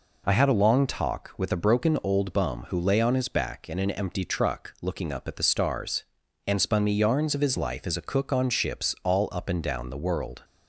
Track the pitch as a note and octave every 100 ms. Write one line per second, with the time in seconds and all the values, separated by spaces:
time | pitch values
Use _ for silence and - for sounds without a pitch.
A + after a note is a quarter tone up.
0 | _ _ - G2 C#3 A2 G#2 B2+ C3+ -
1 | C2+ A1 - - F#2 F2+ G#2 B2 D#3+ D#3
2 | G2 G2 G2 G2 E2+ A#1+ - F2+ F2+ G#2
3 | A#2 C3 B2 - - - - E2+ G2 -
4 | F#2+ - F2+ - G#2+ - - _ F2+ -
5 | E2 C#2 - - - - E2+ A#1+ G1+ -
6 | - _ _ _ - G2+ - G#2+ G#2 G#2
7 | G#2+ C3+ D#3 C#3 C#3+ F2+ C2 B1+ F2+ D#2+
8 | - C3 - - B2+ - E2 C2 - -
9 | F2+ F#2+ G#2 F2+ - F2 D2 B1 B1 C#2
10 | E2+ E2 A#1+ A#1+ - _